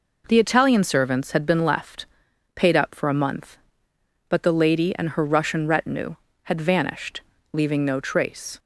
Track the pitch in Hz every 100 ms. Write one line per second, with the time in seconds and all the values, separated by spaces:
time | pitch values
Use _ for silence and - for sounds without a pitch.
0 | _ _ - 226 214 247 269 226 180 139
1 | 131 127 139 156 151 165 165 - - -
2 | - _ _ _ _ - 180 156 - -
3 | 151 143 139 - - - _ _ _ _
4 | _ _ _ 175 175 165 160 165 175 -
5 | 165 - 147 156 160 160 151 160 - -
6 | - 160 _ _ - 165 160 185 - -
7 | - - _ _ _ 156 147 147 143 135
8 | - 180 139 - - -